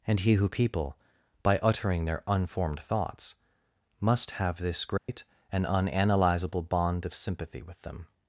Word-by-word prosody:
And 105 -3 +2
he 110 +2 +5
who 100 -1 +3
people 90 - -1 0.5
by 100 0 +5
uttering 100 -7 +2
their 80 0 -3
unformed 90 -5 -1
thoughts - - -3 0.6
must 120 +3 +3
have 90 -4 -2
this 90 -1 -1
great - - -5 0.3
and 95 -1 0
unanalyzable 95 -2 +2
bond 90 0 0
of 90 - -6
sympathy - - -2
with - - -17
them." 85 -1 -13
95 Hz, 145 wpm, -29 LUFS, 85-100 Hz, 0.6 s, he